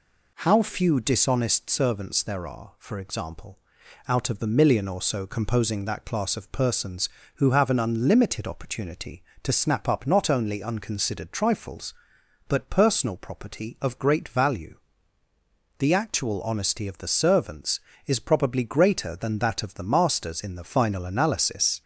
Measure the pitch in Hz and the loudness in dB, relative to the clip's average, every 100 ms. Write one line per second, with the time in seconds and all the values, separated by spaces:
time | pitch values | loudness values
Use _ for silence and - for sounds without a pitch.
0 | _ _ _ - 160 220 - - 180 139 | _ _ _ -4 2 4 2 0 2 2
1 | 113 123 - 127 113 - - - 131 101 | 2 2 4 2 2 0 2 2 2 0
2 | 95 - - 98 82 62 104 _ - 101 | -2 -2 -2 -6 -8 -12 -18 _ -12 -10
3 | 95 - 82 80 101 - _ _ - - | -6 -6 -6 -12 -16 -20 _ _ -20 -18
4 | - 123 - 113 110 117 156 113 98 92 | -2 0 0 -2 0 4 4 4 0 0
5 | - 104 95 - 107 123 110 104 101 107 | 0 0 -6 -4 0 2 2 0 -6 -6
6 | - 110 95 - - - 127 - 95 92 | -6 -4 -2 -2 -4 -2 0 0 -2 -4
7 | - - - _ 135 135 131 127 113 113 | -6 -6 -20 _ 2 2 2 2 0 0
8 | 127 233 247 - 95 - - - 92 80 | 4 4 4 -2 -6 -10 -8 -8 -8 -8
9 | 85 - - - - - 156 131 - 107 | -12 -14 -20 -8 0 2 4 0 0 -2
10 | 135 196 - 131 107 104 104 110 - 104 | 2 2 2 0 0 -4 -6 -6 -6 -2
11 | - 104 78 - 220 226 - - - - | -2 -2 -8 -2 -2 -2 -6 -10 -12 -12
12 | _ _ _ _ _ 135 - - 220 - | _ _ _ _ _ -4 0 2 4 4
13 | 113 90 - - 104 - 113 - 131 - | 2 -4 -12 -14 -14 -10 -10 -4 -4 0
14 | 135 156 170 127 139 107 78 - _ _ | 0 0 -2 0 0 -2 -10 -20 _ _
15 | _ _ _ _ _ _ _ _ 139 180 | _ _ _ _ _ _ _ _ 0 0
16 | 220 - 123 101 110 110 98 - 101 - | 0 -4 -2 -4 -2 0 0 0 -6 -6
17 | 95 - 160 190 - 76 - - _ - | 0 2 4 2 0 -8 -4 -4 _ -16
18 | - 135 - 151 131 127 117 143 190 190 | -2 -2 2 2 2 -2 -2 4 4 2
19 | 85 82 113 107 113 - 101 - 92 147 | -4 -6 -4 0 0 -2 -8 -8 0 2
20 | 175 - 85 82 101 90 85 131 113 95 | 4 2 0 -6 -6 -10 -4 0 0 -2
21 | 90 98 156 107 - - - - | -4 0 0 2 0 2 -2 -2